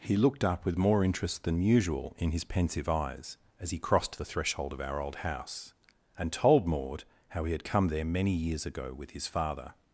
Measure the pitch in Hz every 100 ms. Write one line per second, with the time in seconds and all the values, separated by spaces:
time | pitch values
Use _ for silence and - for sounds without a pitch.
0 | - 101 135 139 98 90 98 85 98 107
1 | 92 90 90 - - 85 98 120 87 69
2 | 67 - 85 80 - 95 85 - 76 80
3 | 69 65 - - _ _ 90 85 - 92
4 | - - - 87 78 - 71 67 69 71
5 | 71 69 85 67 - - - _ _ _
6 | _ - 85 - 123 151 85 76 65 73
7 | - _ _ 87 80 80 - 104 92 78
8 | 80 87 98 87 82 78 82 - 65 67
9 | 71 73 - 87 80 69 65 - _